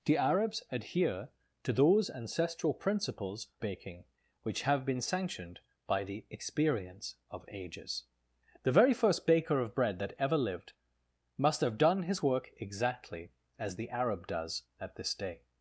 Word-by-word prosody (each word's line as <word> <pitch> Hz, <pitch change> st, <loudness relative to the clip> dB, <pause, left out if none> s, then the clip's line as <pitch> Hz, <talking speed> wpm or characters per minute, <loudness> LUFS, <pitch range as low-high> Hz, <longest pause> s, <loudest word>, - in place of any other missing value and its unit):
The 150 Hz, +1 st, +5 dB
Arabs 215 Hz, +3 st, +2 dB
adhere 125 Hz, -, -1 dB, 0.3 s
to -, -, 0 dB
those 185 Hz, +10 st, +6 dB
ancestral 165 Hz, +6 st, -1 dB
principles 115 Hz, -, -2 dB
baking 95 Hz, -4 st, -7 dB, 0.4 s
which -, -, -2 dB
have 140 Hz, 0 st, +2 dB
been 130 Hz, -2 st, 0 dB
sanctioned 120 Hz, -, -3 dB, 0.3 s
by 95 Hz, 0 st, +1 dB
the 100 Hz, +3 st, -8 dB
experience 105 Hz, -, -2 dB
of -, -, -10 dB
ages. 90 Hz, -10 st, -6 dB, 0.6 s
The 130 Hz, -, +3 dB
very 240 Hz, -, +8 dB
first 220 Hz, -7 st, +3 dB
baker 160 Hz, -3 st, +5 dB
of 115 Hz, -4 st, -3 dB
bread 100 Hz, -3 st, +1 dB
that 100 Hz, -, -4 dB
ever 140 Hz, +4 st, +2 dB
lived 105 Hz, -, -3 dB, 0.6 s
must 150 Hz, +2 st, +3 dB
have 110 Hz, -3 st, +1 dB
done 175 Hz, -, +5 dB
his 190 Hz, -2 st, -2 dB
work 130 Hz, -2 st, +1 dB
exactly 100 Hz, -, -4 dB, 0.3 s
as 100 Hz, -4 st, -4 dB
the 115 Hz, +4 st, -6 dB
Arab 120 Hz, -7 st, -1 dB
does 80 Hz, -7 st, -4 dB, 0.2 s
at -, -, -9 dB
this -, -, -1 dB
day. -, -, -7 dB
125 Hz, 150 wpm, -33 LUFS, 100-165 Hz, 0.6 s, very